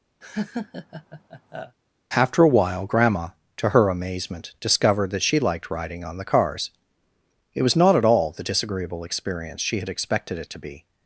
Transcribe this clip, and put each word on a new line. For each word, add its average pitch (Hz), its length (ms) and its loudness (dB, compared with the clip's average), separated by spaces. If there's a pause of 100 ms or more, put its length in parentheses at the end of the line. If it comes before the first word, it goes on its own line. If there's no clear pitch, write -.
(2250)
After 131 300 4
a 165 60 8
while 95 400 2
Grandma, 101 440 2 (280)
to 107 120 0
her 107 200 6
amazement, 90 720 -6
discovered 104 500 2
that 98 120 -4
she 151 180 0
liked 85 300 -4
riding 82 340 -8
on 82 120 -10
the 95 140 -8
cars. 95 400 0 (840)
It 135 100 -2
was 127 120 2
not 175 220 6
at 113 80 2
all 101 260 4
the 90 140 -14
disagreeable 92 580 -6
experience 82 580 -8
she 104 200 -4
had 95 80 -8
expected - 500 -6
it 80 120 -10
to - 80 -14
be. 71 280 -16 (180)